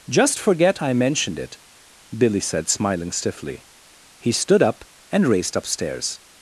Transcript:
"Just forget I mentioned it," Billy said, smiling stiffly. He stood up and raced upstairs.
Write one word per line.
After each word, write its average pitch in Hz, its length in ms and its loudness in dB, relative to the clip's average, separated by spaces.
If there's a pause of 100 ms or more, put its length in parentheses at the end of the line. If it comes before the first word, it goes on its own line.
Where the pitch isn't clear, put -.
"Just 214 300 2
forget 180 440 2
I 135 140 0
mentioned 123 440 0
it," 64 200 -12 (580)
Billy 110 240 2
said, 80 280 -4
smiling 87 440 -2
stiffly. - 540 -8 (520)
He 120 140 -2
stood 190 300 4
up 117 220 2 (260)
and 196 160 2
raced 98 300 2
upstairs. - 640 -6 (220)